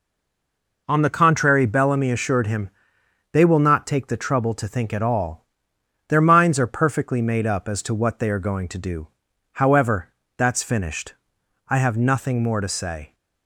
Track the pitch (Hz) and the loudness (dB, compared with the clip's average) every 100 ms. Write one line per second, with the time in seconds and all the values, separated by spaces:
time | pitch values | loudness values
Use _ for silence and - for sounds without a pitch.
0 | _ _ _ _ _ _ _ _ - 151 | _ _ _ _ _ _ _ _ -2 0
1 | 151 - 165 156 147 139 127 135 139 139 | 0 4 4 4 4 4 2 2 0 0
2 | 131 117 - 127 104 110 98 _ _ _ | -2 -2 0 0 0 -4 -6 _ _ _
3 | _ _ _ 147 170 160 147 139 - 143 | _ _ _ 2 4 4 4 2 0 -4
4 | - 117 - 131 113 110 104 127 107 107 | -4 -8 -2 -2 -2 -4 -6 -6 -4 -4
5 | 113 113 85 80 _ _ _ _ _ _ | -2 -2 -4 -10 _ _ _ _ _ _
6 | _ 156 160 170 175 139 120 - 160 - | _ 2 6 6 4 0 -2 0 0 0
7 | 135 127 117 113 110 98 - 104 - 110 | -4 -2 -2 -2 -2 -4 -4 -8 -4 -2
8 | 117 - 110 104 101 98 90 92 92 82 | -2 -2 -4 -2 -4 -4 -6 -8 -8 -8
9 | 78 _ _ _ _ - 135 143 120 101 | -10 _ _ _ _ -2 2 4 2 -2
10 | - _ _ - 123 - - 113 85 - | -6 _ _ -2 -2 -2 -4 -4 -4 -8
11 | - _ _ _ _ _ _ 135 131 110 | -14 _ _ _ _ _ _ 0 0 0
12 | 123 135 - 123 117 107 98 - 90 80 | 0 0 -2 -2 -2 -2 -4 -6 -8 -10
13 | 76 _ _ _ | -14 _ _ _